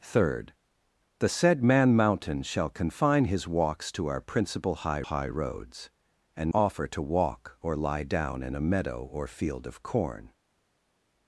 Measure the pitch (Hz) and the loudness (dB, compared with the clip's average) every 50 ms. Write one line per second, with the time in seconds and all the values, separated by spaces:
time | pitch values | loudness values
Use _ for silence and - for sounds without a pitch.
0 | - - - 120 95 76 64 58 52 - _ _ _ _ _ _ _ _ _ _ | -20 2 2 4 4 4 0 -4 -8 -12 _ _ _ _ _ _ _ _ _ _
1 | _ _ _ _ 107 104 - - - 175 175 143 117 120 131 135 131 127 120 113 | _ _ _ _ 0 0 2 4 4 4 6 6 6 6 6 8 8 8 6 6
2 | 107 107 101 90 - 85 76 69 69 - - 98 82 73 - - 90 80 - - | 6 4 4 2 -2 -4 -4 -4 -4 -4 -2 -2 -2 -2 -2 -2 -4 -4 0 0
3 | 156 147 143 147 131 85 98 87 - 85 82 85 82 78 76 _ - - - - | 2 2 4 4 2 2 0 -2 -2 -2 0 2 2 2 0 _ -10 -10 -6 -4
4 | 85 71 69 67 - - - 120 101 - - - - 95 82 - - 82 73 73 | -4 -2 -4 -6 -6 -2 -2 -2 -2 -2 -4 -4 -2 -2 -4 -2 -2 -2 -2 -2
5 | 67 - 78 71 69 67 67 76 73 64 64 50 52 60 - - - - _ _ | -4 -4 -4 -4 -4 -4 -4 -4 -4 -4 -6 -10 -14 -16 -18 -20 -20 -20 _ _
6 | _ _ _ _ _ _ _ 78 80 82 87 107 104 98 - - 73 69 - - | _ _ _ _ _ _ _ -4 -2 0 2 2 2 2 0 -4 -8 -6 -4 -8
7 | 76 69 82 90 87 71 57 - _ - - _ - 82 78 73 76 73 73 76 | -4 -2 0 0 0 0 -2 -8 _ -20 -20 _ -6 -4 -2 -2 -2 -2 -2 -4
8 | 73 69 - 82 78 69 65 65 64 64 65 71 76 82 98 95 87 69 60 60 | -4 -4 -2 -2 -2 -4 -6 -6 -6 -6 -4 -2 0 0 0 0 0 -4 -6 -8
9 | 62 62 - 73 71 65 - - 92 76 67 64 62 62 - - - - - 120 | -10 -10 -8 -8 -8 -8 -6 -6 -4 -4 -4 -6 -10 -12 -14 -12 -10 -4 -2 -2
10 | 90 69 57 52 53 - _ _ _ _ _ _ _ _ _ _ _ _ _ _ | -2 -2 -6 -12 -16 -20 _ _ _ _ _ _ _ _ _ _ _ _ _ _
11 | _ _ _ _ _ | _ _ _ _ _